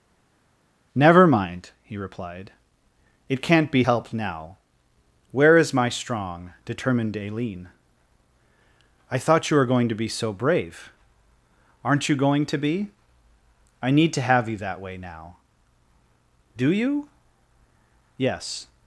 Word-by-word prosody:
"Never 170 +7 +8
mind," 95 - -1
he 105 - -14
replied; 95 -2 -13 0.8
"it 135 -1 -3
can't 160 -3 +3
be 130 -2 +3
helped 120 -2 -1
now. 95 -5 -8 0.8
Where 155 +6 +7
is 155 -4 +2
my 125 -1 +1
strong, 95 -8 -7
determined 120 -2 -3
Aileen? 105 -3 -8 1.4
I 130 - -2
thought 160 +5 +2
you 150 - +4
were 135 - +4
going 120 -2 +1
to - - -3
be 110 +1 -5
so 110 0 -5
brave? 85 -3 -3 0.9
Aren't 145 0 +1
you 155 - +2
going 140 +2 +1
to 150 +2 -4
be? 175 +8 -3 0.9
I 125 - -1
need 155 +3 +4
to 145 - -2
have 125 -2 +2
you 110 - -6
that 95 -3 -9
way 95 -1 -12
now." 85 -2 -17 1.2
"Do 130 +7 +1
you?" 285 +8 -2 1.1
"Yes." - - -5
120 Hz, 125 wpm, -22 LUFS, 100-145 Hz, 1.4 s, Never